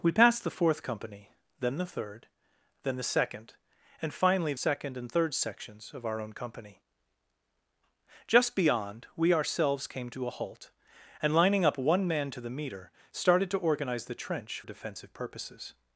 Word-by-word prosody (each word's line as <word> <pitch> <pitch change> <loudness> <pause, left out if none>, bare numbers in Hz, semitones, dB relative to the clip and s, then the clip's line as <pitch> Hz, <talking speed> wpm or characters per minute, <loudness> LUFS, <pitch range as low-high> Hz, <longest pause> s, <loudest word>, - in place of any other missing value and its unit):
We 170 - +5
passed 235 +4 +7
the - - -4
fourth 165 -3 +3
company, 105 -4 -8 0.3
then 125 0 -1
the 180 +4 -2
third, 110 -11 -8 0.6
then 135 -2 -1
the 125 - -5
second, 115 -2 -1 0.5
and 160 -2 -4
finally 185 -5 +3
second, 140 -1 -1
and 120 -1 -8
third 165 -4 +2
sections 105 0 -4
of 120 - -7
our 110 0 -2
own 110 0 -8
company. 115 -4 -11 1.5
Just 240 +1 +6
beyond, 115 - +1
we 165 +2 +4
ourselves 140 -4 +2
came 125 -2 -7
to 125 0 -5
a - - -4
halt - - -9 0.5
and, 150 0 +2
lining 185 +2 +6
up 145 -1 +4
one 165 +8 +3
man 150 -4 0
to 125 - -9
the 120 - -7
metre, 125 -9 -7 0.2
started 180 +1 +4
to 195 - +1
organize 145 - -1
the - - -7
trench - - -6
defensive - - -11
purposes. - - -9
140 Hz, 165 wpm, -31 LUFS, 120-170 Hz, 1.5 s, passed